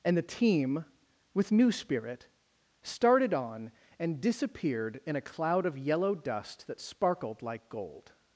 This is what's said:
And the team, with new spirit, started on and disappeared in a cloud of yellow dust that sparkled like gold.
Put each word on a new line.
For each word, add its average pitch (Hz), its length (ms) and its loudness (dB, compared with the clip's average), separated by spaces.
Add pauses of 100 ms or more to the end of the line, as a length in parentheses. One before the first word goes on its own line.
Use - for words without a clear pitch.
And 175 140 4
the 165 40 2
team, 160 640 2 (480)
with 196 180 0
new 226 200 6
spirit, 120 560 -4 (540)
started 247 520 4
on 113 380 -4 (280)
and 170 220 -2
disappeared 135 840 -2
in - 100 -4
a 139 60 -2
cloud 175 440 -2
of 156 120 -2
yellow 160 380 0
dust 120 520 -8
that 123 120 -10
sparkled 170 640 -4
like 117 280 -10
gold. 82 440 -12 (220)